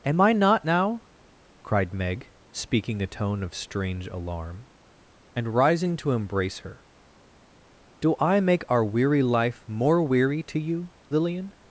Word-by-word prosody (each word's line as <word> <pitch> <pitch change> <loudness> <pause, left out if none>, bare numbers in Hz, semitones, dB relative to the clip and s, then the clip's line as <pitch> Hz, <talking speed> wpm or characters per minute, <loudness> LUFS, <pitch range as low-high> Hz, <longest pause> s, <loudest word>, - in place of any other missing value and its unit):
"Am 145 +5 0
I 205 +4 +7
not 210 -1 +4
now?" 190 +8 +1 0.6
cried 95 -4 0
Meg, 90 -2 -5 0.2
speaking 110 -2 -2
a 95 - -2
tone 100 -1 -4
of 90 - -8
strange 95 -2 -5
alarm, 85 +3 -9 0.7
and 115 -2 -3
rising 165 +8 +3
to 145 -1 -2
embrace 100 -5 -2
her. - - -17 1.1
"Do 160 +1 +2
I 195 +2 +4
make 180 -3 +3
our 120 -2 +3
weary 130 +7 +2
life 120 -2 +1
more 135 +10 +3
weary 135 0 +2
to 155 - -4
you, 165 +3 -5 0.2
Lilian?" 175 +6 -2
130 Hz, 145 wpm, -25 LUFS, 100-170 Hz, 1.1 s, I